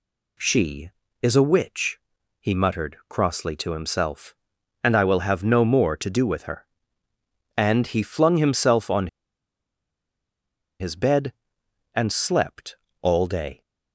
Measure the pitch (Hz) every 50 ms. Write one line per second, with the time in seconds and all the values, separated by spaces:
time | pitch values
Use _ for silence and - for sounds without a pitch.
0 | _ _ _ _ _ _ _ _ - - - 127 90 76 71 69 76 85 _ _
1 | _ _ _ _ - 120 123 139 135 147 175 180 110 - _ - - - - _
2 | _ _ _ _ _ _ _ _ _ 107 98 92 95 92 87 87 80 73 - -
3 | _ _ - - 101 87 87 - - 85 78 - - 90 82 78 80 - - 95
4 | 85 78 73 - - - _ _ _ _ _ _ _ _ _ _ - 120 113 107
5 | 98 95 95 90 90 98 98 87 98 110 117 120 117 113 127 135 104 80 78 -
6 | - 98 92 120 131 107 82 73 - - 80 - _ _ _ _ _ _ _ _
7 | _ _ _ _ _ _ _ _ _ _ _ - 107 104 107 120 117 - - 113
8 | 101 - - - 156 165 175 160 151 143 131 - - 131 117 113 - - 95 101
9 | 95 90 _ _ _ _ _ _ _ _ _ _ _ _ _ _ _ _ _ _
10 | _ _ _ _ _ _ _ _ _ _ _ _ _ _ _ _ 95 87 80 90
11 | 117 131 143 143 139 135 _ _ _ _ _ _ _ _ _ _ _ _ _ 113
12 | 117 104 - - - - 180 160 95 - _ - _ - - _ _ _ _ _
13 | - 90 87 85 92 85 95 85 76 69 67 _ _ _ _ _ _ _